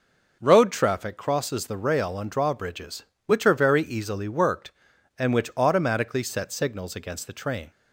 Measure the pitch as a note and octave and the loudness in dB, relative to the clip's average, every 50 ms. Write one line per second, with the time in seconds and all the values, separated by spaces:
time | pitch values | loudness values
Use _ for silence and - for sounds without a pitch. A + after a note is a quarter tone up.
0 | _ _ _ _ _ _ _ _ A2+ C3 F3 A3 A#3+ F#3+ - - - G#2+ F#2+ F2+ | _ _ _ _ _ _ _ _ 6 8 8 8 8 6 2 0 0 0 0 -2
1 | - G#2 F#2+ - - - C#3+ D3 - - - A2+ - - A2 G2 G2+ C3+ D#3+ C#3+ | -4 -12 -12 -8 -4 -2 -2 -2 -2 -4 -6 -6 -4 -6 -8 -4 -2 0 0 0
2 | G2+ F2 F2+ G2 G#2 G#2+ - C3+ C#3 D3+ C#3+ A2+ F#2+ F2 F2 - F2+ D#2 - - | 0 -2 -4 -6 -8 -4 -2 -2 -2 -2 -2 -4 -8 -10 -10 -12 -14 -14 -14 -16
3 | - _ _ _ _ - G#3 A3 - G#3+ D#3+ B2 C#3+ C3+ C#3+ D3 D#3+ - A#2 A2+ | -16 _ _ _ _ 0 0 4 4 2 4 6 4 4 4 2 0 -2 -6 -6
4 | G#2 G2+ G#2 G2 G2+ G#2 A2+ D3+ F3+ D3 G2 - - - _ _ _ _ _ _ | -4 -4 -6 -4 -6 -6 0 0 0 0 0 -2 -10 -20 _ _ _ _ _ _
5 | _ _ _ - B2+ B2+ A#2+ A#2+ A2+ - - C3+ B2+ D3 E3 F#3+ E3 B2 A2 A2 | _ _ _ -4 -2 2 2 2 0 0 -2 0 2 2 2 2 0 0 0 -2
6 | A#2+ - - C3 A#2+ - - - - - - - D3+ C3+ A2 G2 F2+ F2+ - G#2 | -2 -4 -4 -6 -6 -4 -6 -6 -6 -6 -4 -4 -4 -4 -4 -8 -10 -10 -10 -10
7 | F2+ F2+ F2 - - - F#2 - - C#3+ B2+ F#2+ D#2+ D#2 _ _ _ _ | -10 -10 -10 -10 -12 -14 -16 -10 -8 -6 -6 -6 -10 -14 _ _ _ _